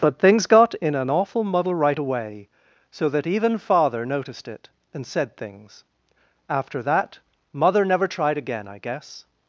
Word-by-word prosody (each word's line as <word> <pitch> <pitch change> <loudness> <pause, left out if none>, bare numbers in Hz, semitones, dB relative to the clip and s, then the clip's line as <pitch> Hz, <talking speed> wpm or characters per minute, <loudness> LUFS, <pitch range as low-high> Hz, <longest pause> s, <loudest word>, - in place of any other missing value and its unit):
But 150 -4 +2
things 195 +2 +5
got 230 +1 +7
in 155 -3 -1
an 130 0 -2
awful 195 +8 0
muddle 180 -2 -1
right 145 -2 +1
away, 110 -8 -6 0.4
so 155 - -2
that 150 +2 -2
even 225 +4 0
Father 150 - +1
noticed 140 0 -7
it - - -15 0.2
and - - -10
said - - -4
things. 105 0 -15 0.6
After - - -4
that - - -1 0.3
Mother 190 +8 +3
never 190 0 +1
tried 150 -5 -2
again, 115 -8 -7
I 100 0 -15
guess. - - -11
150 Hz, 165 wpm, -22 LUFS, 130-190 Hz, 0.6 s, got